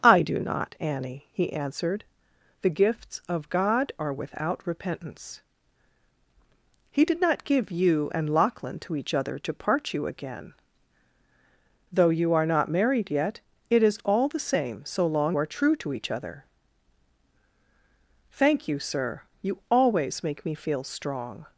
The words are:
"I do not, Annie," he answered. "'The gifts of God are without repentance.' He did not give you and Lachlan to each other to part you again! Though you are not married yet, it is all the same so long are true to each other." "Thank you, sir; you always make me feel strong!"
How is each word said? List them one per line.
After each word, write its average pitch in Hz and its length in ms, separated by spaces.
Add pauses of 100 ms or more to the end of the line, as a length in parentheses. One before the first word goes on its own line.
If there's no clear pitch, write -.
"I 208 180
do 147 180
not, - 400
Annie," 135 520
he - 220
answered. 160 500 (580)
"'The 190 80
gifts 196 580
of 165 220
God 214 500
are 151 140
without 147 520
repentance.' - 760 (1500)
He 294 120
did 339 160
not 339 240
give 269 260
you 170 420
and 156 160
Lachlan 156 500
to - 180
each - 160
other 135 260
to - 140
part - 400
you 147 140
again! - 480 (1300)
Though 175 200
you 165 240
are 160 120
not 160 240
married 214 400
yet, 151 300 (300)
it 233 120
is 214 220
all 226 240
the 294 140
same 127 420
so 175 240
long 156 300
are 147 100
true 294 300
to 151 160
each - 180
other." 113 360 (1900)
"Thank 285 340
you, 143 140
sir; 131 400 (220)
you 190 180 (100)
always 233 540
make 151 220
me 156 80
feel 143 300
strong!" 123 600 (140)